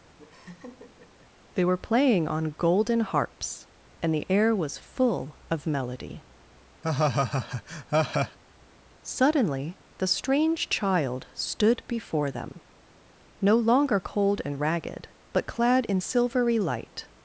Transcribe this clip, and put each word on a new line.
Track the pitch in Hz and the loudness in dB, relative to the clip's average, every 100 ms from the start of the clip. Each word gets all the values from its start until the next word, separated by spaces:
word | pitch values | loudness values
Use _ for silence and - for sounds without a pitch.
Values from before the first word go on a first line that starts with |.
| - - 147 - - 175 247 - - - - - - _ - | -20 -20 -20 -20 -20 -18 -18 -20 -20 -20 -20 -20 -20 _ -8
They | - | 0
were | 180 185 | 2 0
playing | - 233 277 196 156 | 2 4 4 4 2
on | 156 160 147 | -2 -4 0
golden | 170 185 220 233 | 2 2 2 0
harps | 220 151 120 - - - - - - - | 2 0 -2 -6 -12 -12 -18 -20 -20 -4
and | 165 | -2
the | 156 - | -2 0
air | 196 220 | 2 2
was | 214 151 - | 0 -2 -6
full | - - 254 160 139 - - | -14 0 0 0 -6 -12 -6
of | 160 160 | -4 0
melody. | 147 123 127 - 151 - - - - - - 165 139 151 117 131 135 - 117 - 165 - 151 147 143 135 - _ - - - - - | -2 -2 -8 -10 -14 -16 -20 -20 -20 -20 -8 -4 0 2 2 0 -2 -4 -10 -10 -16 -2 0 0 -2 -4 -8 _ -20 -20 -20 -20 -18
Suddenly | - - 269 311 196 135 147 185 - - | -14 0 2 4 0 -2 -6 -10 -20 -6
the | 185 | -4
Strange | - - 277 320 320 - | -2 0 2 2 0 -4
Child | - 196 185 135 127 - | -2 0 0 0 -4 -8
stood | - - - 208 240 - | -10 -10 2 2 2 -2
before | 233 - 156 143 | -8 -2 -2 -2
them: | 127 - - - - - - - - - - | -4 -10 -12 -20 -20 -20 -20 -20 -20 -20 -2
no | 196 226 | 2 4
longer | 220 254 285 202 | 4 4 4 0
cold | - 208 202 202 - | 0 0 0 0 -4
and | 143 | -2
ragged, | 151 170 - - - - - | -2 -2 -4 -10 -14 -20 -4
but | - - | -2 -2
clad | - 240 254 240 | 0 2 2 2
in | 190 | -2
silvery | - 247 240 254 240 233 | 0 0 0 0 0 0
light. | 175 120 - - - - | 0 -4 -8 -16 -18 -20